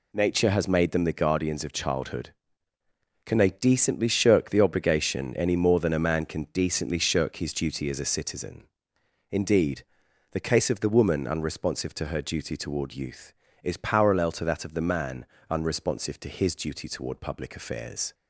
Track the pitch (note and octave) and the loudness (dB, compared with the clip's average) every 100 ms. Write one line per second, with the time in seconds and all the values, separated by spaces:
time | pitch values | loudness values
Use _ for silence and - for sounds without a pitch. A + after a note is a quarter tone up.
0 | _ G#2 G2+ - G#2+ G2+ F2 F2+ F2 F2+ | _ 0 0 2 2 2 2 2 4 2
1 | E2 D2+ D#2 D#2 D#2 D2+ D2+ - D2 C2+ | 0 2 2 2 0 -4 -6 -6 -4 -4
2 | C2+ B1 - _ _ _ _ _ _ _ | -4 -8 -8 _ _ _ _ _ _ _
3 | _ _ - A#2 G2 - B2+ B2+ - F2 | _ _ -2 4 4 4 2 4 2 0
4 | A2+ - A#2+ G2 - G2+ G2 F2+ E2 D#2 | 0 4 6 6 6 4 4 2 2 2
5 | - C#2 C2+ - F2 F2 F2 F2 D#2+ D#2+ | 0 -4 -6 -2 0 4 4 4 4 2
6 | E2 D#2+ D#2 D#2+ D2 F#2 F#2 - B1+ E2 | 2 0 -2 -6 -4 0 0 0 -2 -2
7 | - F2+ D#2+ - D2+ - D#2+ - C#2+ C#2 | 0 2 0 -2 -6 -2 -4 -2 -6 -4
8 | C#2 - - - G1+ G1+ _ _ _ _ | -4 -4 -6 -10 -12 -16 _ _ _ _
9 | _ _ _ G2 G2 G2+ D2+ C2 - _ | _ _ _ -4 4 4 4 -2 -12 _
10 | _ _ _ G2 - A#2 - G#2+ G#2+ A2+ | _ _ _ -8 2 2 2 -2 2 4
11 | G#2 D2+ B1+ D#2+ D#2 - F2+ - - - | 4 2 -2 -2 -4 -2 -4 -2 -8 -6
12 | D#2 D#2+ C#2+ D#2+ - D2+ - C#2+ C#2 B1+ | -4 -4 -4 -6 -4 -8 -4 -4 -6 -8
13 | C2 - - _ _ _ - F2 - G#2+ | -10 -10 -20 _ _ _ -8 -6 0 2
14 | G#2 F#2+ E2+ - E2 D#2+ D#2+ D#2+ E2+ F2 | 4 4 0 -2 -4 -4 -4 -4 -2 -2
15 | C#2 B1+ A#1+ _ _ D#2+ D#2+ D#2 E2+ C2+ | -4 -8 -14 _ _ -2 -2 -2 -4 -4
16 | - C#2 - - F#2+ - - - - - | -8 -10 -12 -2 -2 -2 -8 -8 -10 -8
17 | B1+ - - C#2 B1+ - - A#1 A1+ - | -8 -8 -8 -8 -10 -12 -10 -10 -8 -8
18 | - _ | -10 _